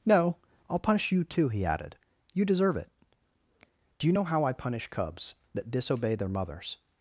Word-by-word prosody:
"No, 175 -6 +6 0.3
I'll 175 - 0
punish 210 +1 +3
you 185 -2 +4
too," 155 -2 +2
he 105 -4 -2
added. 85 - -2 0.4
"You 195 - +3
deserve 195 -2 +4
it. - - -6 1.1
Do 150 - 0
you 170 - +6
know 200 +2 +3
how 160 -3 +2
I 130 - +2
punish 125 -3 -5
cubs - - -4 0.2
that 110 +3 -6
disobey 125 -3 0
their 100 -3 -3
mothers 95 -2 -5
155 Hz, 180 wpm, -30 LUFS, 115-185 Hz, 1.1 s, No